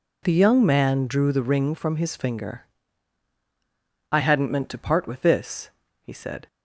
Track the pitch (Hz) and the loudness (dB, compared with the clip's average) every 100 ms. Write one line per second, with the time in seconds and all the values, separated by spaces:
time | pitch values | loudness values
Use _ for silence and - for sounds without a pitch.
0 | _ _ - 165 202 254 202 143 135 135 | _ _ -2 2 4 4 4 4 2 0
1 | 127 139 143 139 120 139 139 160 156 156 | 0 0 0 0 0 0 0 -2 -4 -4
2 | 165 - 131 113 101 120 _ _ _ _ | -6 -4 -6 -4 -8 -12 _ _ _ _
3 | _ _ _ _ _ _ _ _ _ _ | _ _ _ _ _ _ _ _ _ _
4 | _ 151 139 147 139 139 131 120 - 165 | _ 0 2 2 2 -2 -4 -10 -2 -2
5 | - 139 170 117 - - - _ _ _ | -2 0 2 2 -2 -14 -16 _ _ _
6 | - 123 - - - _ | -18 -12 -10 -12 -14 _